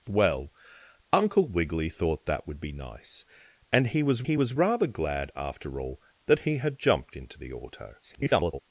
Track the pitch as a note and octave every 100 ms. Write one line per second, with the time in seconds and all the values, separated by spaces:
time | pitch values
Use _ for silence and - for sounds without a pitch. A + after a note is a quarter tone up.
0 | - G2+ G2 C2+ C#2+ _ - - - _
1 | _ F3+ G#3 - D#3+ F2 D#2+ E2 D#2+ -
2 | E2+ D#2 - D2+ - D2 D2+ C#2+ B1+ A1
3 | - - - - - _ _ B2+ B2 D#3
4 | C#3+ A#2+ B2 D3+ B2+ B2+ F#3 A#3 E3+ G2+
5 | D2+ C#2+ C#2 - C#2+ - C#2+ C2+ C2 C2
6 | _ _ - D3+ D#3 D3 D3 C#3 C3+ D#2+
7 | - C#2 B1+ - C2 B1+ B1 - G#1 -
8 | - - C#3 G2+ E2+ C3+ _